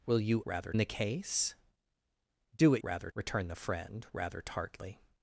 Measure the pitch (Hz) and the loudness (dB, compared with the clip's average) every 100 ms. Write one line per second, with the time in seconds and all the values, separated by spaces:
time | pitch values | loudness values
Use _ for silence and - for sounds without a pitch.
0 | - 117 107 113 - 87 95 110 107 - | 2 2 4 2 2 -4 0 2 2 0
1 | 104 143 - - - - _ _ _ _ | -2 -2 -2 0 -2 -4 _ _ _ _
2 | _ _ _ _ _ - 156 120 95 87 | _ _ _ _ _ 6 6 6 2 -4
3 | 92 - - 110 87 82 - 85 - 107 | -6 -6 -2 -2 -2 -4 -4 -4 -4 -10
4 | - - 87 - - - 85 - 95 - | -8 -6 -4 -6 -8 -6 -6 -10 -14 -14
5 | _ _ | _ _